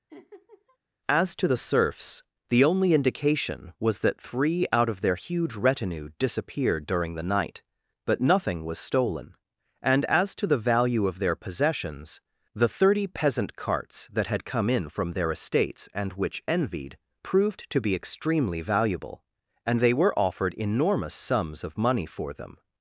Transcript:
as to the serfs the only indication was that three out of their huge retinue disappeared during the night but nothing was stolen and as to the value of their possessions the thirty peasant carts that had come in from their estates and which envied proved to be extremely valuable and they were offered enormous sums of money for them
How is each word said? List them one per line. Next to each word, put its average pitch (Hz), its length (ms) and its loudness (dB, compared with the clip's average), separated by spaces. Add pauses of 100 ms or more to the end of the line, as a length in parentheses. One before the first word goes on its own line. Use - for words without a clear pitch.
(1080)
as 170 260 2
to 175 140 0
the 135 100 2
serfs - 640 0 (260)
the 123 140 6
only 185 300 4
indication 135 840 0
was 113 200 2
that - 220 0
three 160 520 0
out 117 160 2
of 101 120 -6
their 95 140 2
huge 170 400 -4
retinue 98 540 0 (100)
disappeared 107 680 0
during 85 280 0
the 82 80 -6
night 95 400 -2 (440)
but - 160 2
nothing 127 420 2
was 82 140 -4
stolen 98 560 -2 (480)
and 135 240 2
as 185 280 0
to - 120 -4
the 156 100 4
value 117 500 2
of 92 140 -4
their 87 160 2
possessions 87 840 -4 (320)
the 113 160 2
thirty 202 380 2
peasant 131 480 -2
carts - 560 -4
that 104 160 -2
had 104 200 -4
come 110 220 -2
in 101 200 0
from 87 240 -4
their 85 180 0
estates - 640 -2
and 98 200 -4
which 95 340 -4
envied 90 500 -4 (240)
proved 196 480 -2
to 143 100 0
be 104 140 0
extremely 98 680 -2
valuable 101 600 -2 (420)
and 117 160 2
they 120 120 6
were 139 240 2
offered 92 360 0
enormous 110 600 0
sums 85 480 -2
of 80 160 -6
money 113 280 0
for 76 280 -8
them 50 240 -14 (240)